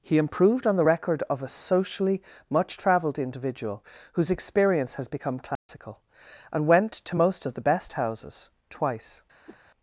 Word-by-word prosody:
He 155 - +2
improved 190 - +3
on 210 -3 +3
the 165 - +4
record 160 0 +2
of 140 -1 -3
a 130 - -7
socially 190 +4 +1 0.3
much 180 - +2
travelled 175 -6 +2
individual 130 -6 -6 0.3
whose 175 +1 +2
experience 185 - +2
has 135 -3 -7
become 135 -3 -6
classical, - - -9 0.5
and 155 0 -1
went 185 +6 +6
to 175 - -1
most 175 -2 +2
of 125 - -6
the - - -10
best 150 +5 +2
houses, 110 -10 -5 0.2
twice. - - -4
160 Hz, 155 wpm, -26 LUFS, 135-185 Hz, 0.5 s, went